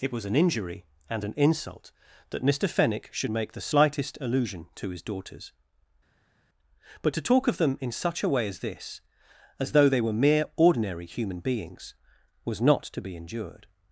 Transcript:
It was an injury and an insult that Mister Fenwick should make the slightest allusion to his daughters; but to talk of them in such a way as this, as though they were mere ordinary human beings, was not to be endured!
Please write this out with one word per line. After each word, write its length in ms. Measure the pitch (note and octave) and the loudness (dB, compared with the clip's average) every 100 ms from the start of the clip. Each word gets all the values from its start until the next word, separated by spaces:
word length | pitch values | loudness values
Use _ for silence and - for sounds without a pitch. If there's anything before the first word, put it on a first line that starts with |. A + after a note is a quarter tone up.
It 100 | C3 | -4
was 140 | A#2 | -4
an 100 | G2+ | 0
injury 500 | B2 F3+ A#2+ F2+ F2+ _ _ _ | 2 2 0 -6 -10 _ _ _
and 140 | A2+ | -6
an 100 | G2+ - | -4 2
insult 540 | D3 D#3+ - - - _ _ - _ | 2 2 -4 -14 -20 _ _ -20 _
that 120 | - | -2
Mister 240 | C3 C#3 G3 | 0 0 -2
Fenwick 420 | - C#3+ G#2 - | 2 0 0 -6
should 200 | - B2 | -6 -4
make 220 | A2+ A2 | -2 -4
the 180 | G#2+ - | -8 0
slightest 520 | D3 D3+ C#3+ C3+ - | 4 4 2 -8 -6
allusion 460 | B2+ C3 A#2 F2+ E2 | -2 -2 -2 -6 -14
to 140 | - G2 | -10 -8
his 120 | F2+ | -8
daughters; 520 | - F#2+ - - - _ _ _ _ _ _ _ _ _ _ _ _ _ - - | -8 -8 -10 -16 -18 _ _ _ _ _ _ _ _ _ _ _ _ _ -20 -4
but 120 | D#3+ | -2
to 80 | D#3 | -2
talk 260 | - B3+ B3+ | 2 4 4
of 120 | F3+ | 2
them 180 | D3+ C3+ | 0 0
in 140 | B2+ | -6
such 320 | - E3+ - | -2 -4 -2
a 40 | F#3+ | 0
way 200 | C3+ G#2+ | 0 -2
as 100 | G2 | -4
this, 420 | A#2 F2+ - - _ _ _ - - _ | -8 -8 -14 -16 _ _ _ -20 -20 _
as 100 | C3+ | 2
though 180 | D3 C#3+ | 6 6
they 120 | B2+ | 4
were 120 | A2+ | 2
mere 340 | G#2+ C#3+ D3+ D3+ - | 4 4 4 0 6
ordinary 500 | E3+ C3+ G#2 F2 F2 | 6 6 -2 -4 -8
human 320 | - G#2 F2+ | -4 -4 -4
beings, 560 | C3 A#2 D#2+ C#2+ - _ _ _ _ _ | -4 -4 -6 -12 -18 _ _ _ _ _
was 160 | - G#2 | -6 2
not 220 | B2+ C#3 | 4 4
to 180 | - - | 0 -8
be 140 | F#2+ | -8
endured! 540 | F2 E2 A#2 F2+ E2+ - _ _ | -10 -8 -8 -8 -12 -20 _ _